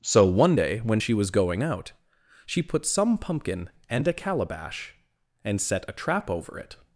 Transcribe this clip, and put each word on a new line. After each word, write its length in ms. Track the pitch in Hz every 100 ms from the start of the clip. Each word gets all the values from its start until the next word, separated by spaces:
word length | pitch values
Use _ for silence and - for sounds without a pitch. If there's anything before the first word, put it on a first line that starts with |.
So 240 | - 113
one 300 | 95 92 170
day 260 | 143 71 104
when 220 | 113 110
she 140 | -
was 180 | 110 98
going 300 | 101 90 87
out, 300 | 156 95 - - _ _ _ -
she 160 | - 180
put 220 | - 156
some 320 | - - 220 220
pumpkin 520 | - 156 - 90 87 _ _
and 180 | 120 151
a 60 |
calabash, 840 | 165 196 170 90 82 78 - - - _ _ _ _
and 180 | 104 101
set 240 | - 95 -
a 60 |
trap 360 | - - 185 -
over 280 | 87 - -
it. 200 | - - _